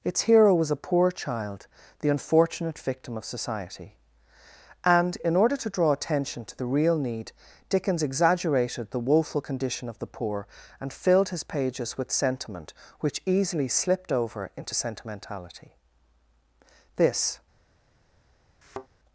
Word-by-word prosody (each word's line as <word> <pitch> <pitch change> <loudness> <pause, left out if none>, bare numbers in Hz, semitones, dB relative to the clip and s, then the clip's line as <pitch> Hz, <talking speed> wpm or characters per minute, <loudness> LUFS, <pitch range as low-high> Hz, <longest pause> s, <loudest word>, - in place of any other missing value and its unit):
Its 180 - +1
hero 220 -4 +8
was 160 -3 +1
a 145 -1 -3
poor 180 0 +4
child, 110 - -6 0.3
the 150 - +1
unfortunate 160 +2 +2
victim 130 -2 -6
of 110 - -9
society; 110 -6 -7 0.9
and, 175 0 +5
in 170 0 0
order 225 +9 +5
to 260 -5 -5
draw 170 -6 +2
attention 140 -4 -2
to - - -14
the 130 - -4
real 150 +6 +2
need, 115 -6 -5 0.4
Dickens 190 -3 0
exaggerated 145 - +1
the 125 -2 -4
woeful 150 +1 +2
condition 130 -3 -4
of 115 - -10
the - - -7
poor, 105 -3 -5 0.3
and 135 0 -7
filled 185 +4 +3
his 175 -4 -5
pages 130 -4 -4
with 130 - -4
sentiment 115 - -2 0.3
which 150 - -2
easily 185 -7 +1
slipped 185 +8 +1
over 115 -6 -2
into - - -6
sentimentality. 100 - -7 1.2
This - - +2
145 Hz, 130 wpm, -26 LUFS, 120-175 Hz, 1.2 s, hero